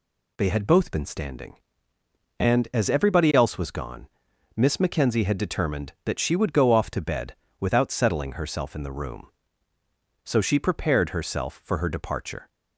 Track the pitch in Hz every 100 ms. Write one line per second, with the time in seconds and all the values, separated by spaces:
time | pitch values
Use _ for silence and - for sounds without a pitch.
0 | _ _ _ - 98 104 104 180 - 80
1 | 73 - 71 62 53 - _ _ _ _
2 | _ _ _ _ 120 120 117 120 95 135
3 | 208 175 160 143 107 - 85 - 60 60
4 | - _ _ _ _ - 131 - - -
5 | 131 113 98 98 101 - 80 73 71 _
6 | - - - 175 208 147 127 113 107 101
7 | 82 69 60 - _ _ 95 120 135 -
8 | 117 80 69 - 78 - 69 80 69 67
9 | 67 53 - _ _ _ _ _ _ _
10 | _ _ - 117 - 143 185 165 160 127
11 | 85 85 - 78 67 - - 85 85 80
12 | - 65 - - - _ _